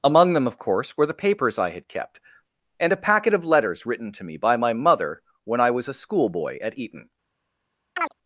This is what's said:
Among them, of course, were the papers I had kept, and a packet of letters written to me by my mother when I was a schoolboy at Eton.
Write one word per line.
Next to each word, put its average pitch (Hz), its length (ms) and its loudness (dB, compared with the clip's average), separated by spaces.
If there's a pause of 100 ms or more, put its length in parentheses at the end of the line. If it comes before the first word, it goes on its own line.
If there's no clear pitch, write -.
Among 165 300 6
them, 139 140 2
of 117 100 -6
course, 104 400 -4
were 147 80 4
the 151 80 -8
papers 175 460 -2
I 90 100 0
had 87 180 -12
kept, - 320 -10 (600)
and 175 120 2
a 190 60 0
packet 208 380 2
of 170 100 -4
letters 139 400 2
written 113 280 -6
to 98 100 -16
me 80 120 -12
by 113 220 2
my 120 160 0
mother 113 480 0 (220)
when 117 180 -2
I 123 80 4
was 123 180 -2
a 139 60 -8
schoolboy 87 680 -2
at - 180 -8
Eton. 92 340 -14 (1160)